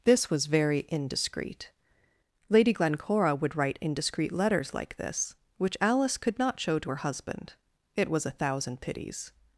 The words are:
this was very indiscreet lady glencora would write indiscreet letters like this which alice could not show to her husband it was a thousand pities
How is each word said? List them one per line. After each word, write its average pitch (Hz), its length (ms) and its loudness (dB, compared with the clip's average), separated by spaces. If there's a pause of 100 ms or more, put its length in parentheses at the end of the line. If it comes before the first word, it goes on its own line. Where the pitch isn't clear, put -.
this 247 280 6
was 147 160 0
very 147 420 2
indiscreet - 800 -4 (800)
lady 220 240 6
glencora 165 640 2
would 147 200 -2
write 143 260 0
indiscreet 156 500 -2
letters 180 420 0
like - 240 -8
this - 380 -6 (220)
which 185 220 -2
alice 254 380 2
could - 220 -2
not 262 200 -2
show 160 200 0
to 139 120 -6
her 135 140 -6
husband - 520 -8 (420)
it 202 120 0
was 160 160 0
a 139 60 -4
thousand 135 500 -4
pities - 520 -10 (240)